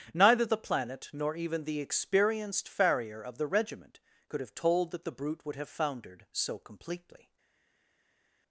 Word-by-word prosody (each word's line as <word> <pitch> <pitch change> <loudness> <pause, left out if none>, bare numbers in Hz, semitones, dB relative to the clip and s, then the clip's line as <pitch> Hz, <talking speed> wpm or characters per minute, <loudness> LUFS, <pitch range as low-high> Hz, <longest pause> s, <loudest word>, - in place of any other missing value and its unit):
Neither 225 +7 +8
the 220 -1 +1
planet 130 - -3
nor 150 +1 -2
even 165 -1 -3
the 150 0 -3
experienced 205 +6 +2
farrier 115 - +2
of 125 +2 -10
the 150 - -1
regiment 210 +6 -2 0.3
could - - -4
have - - -9
told 170 +1 +2
that 175 -2 -7
the 170 - -4
brute 150 +3 -6
would 145 - -5
have 145 +1 -7
foundered 130 - -4
so - - 0
completely. 175 - -12
165 Hz, 155 wpm, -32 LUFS, 145-195 Hz, 0.3 s, Neither